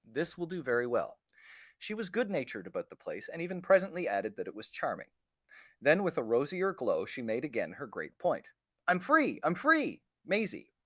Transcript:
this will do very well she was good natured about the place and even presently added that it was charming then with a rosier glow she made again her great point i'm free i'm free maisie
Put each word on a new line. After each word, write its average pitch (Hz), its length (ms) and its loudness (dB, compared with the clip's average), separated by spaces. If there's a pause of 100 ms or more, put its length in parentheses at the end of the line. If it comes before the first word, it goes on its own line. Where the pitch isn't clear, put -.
this 131 340 -4
will 175 100 -4
do 170 160 -6
very 123 240 2
well 113 320 0 (580)
she - 160 -8
was 214 160 -4
good 214 180 0
natured 127 380 -4
about 90 240 -6
the - 60 -16
place - 340 -8
and 170 100 -8
even 175 220 -6
presently 180 460 4
added 101 280 -2
that 90 120 -6
it 90 80 -10
was 107 120 -10
charming - 440 -6 (680)
then 156 220 6
with 180 160 0
a 135 60 0
rosier 143 480 0
glow 98 340 0
she - 160 -10
made 113 240 -2
again 98 280 -4
her 139 120 -8
great 85 320 -10
point - 340 0 (360)
i'm 180 120 4
free 269 440 4
i'm 160 100 4
free 285 480 2 (240)
maisie 165 480 -2 (120)